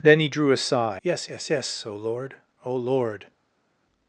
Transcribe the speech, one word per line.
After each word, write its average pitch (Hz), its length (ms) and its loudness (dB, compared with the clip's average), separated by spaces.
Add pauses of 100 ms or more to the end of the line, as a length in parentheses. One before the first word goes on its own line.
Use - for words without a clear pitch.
Then 151 160 8
he 151 100 2
drew 147 220 2
a 127 60 6
sigh 113 440 -2
"Yes 170 260 -4
yes - 220 -12
yes; 135 360 -4
O 107 80 -8
Lord! 117 420 -6 (280)
O 127 100 -4
Lord!" 123 520 -2 (840)